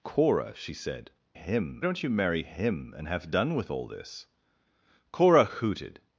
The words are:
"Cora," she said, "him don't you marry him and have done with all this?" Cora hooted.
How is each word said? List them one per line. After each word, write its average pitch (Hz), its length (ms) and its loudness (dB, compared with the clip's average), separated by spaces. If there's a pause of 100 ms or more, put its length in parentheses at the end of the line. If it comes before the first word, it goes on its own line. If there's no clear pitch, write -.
"Cora," 95 520 2
she - 180 -10
said, 64 380 -8 (200)
"him 92 500 -4
don't 175 220 -2
you 143 60 -2
marry 92 340 2
him 80 540 -4
and 78 100 -10
have 85 240 -4
done 117 260 2
with 110 140 -4
all 64 180 -6
this?" - 380 -14 (880)
Cora 165 340 8
hooted. - 540 -4 (180)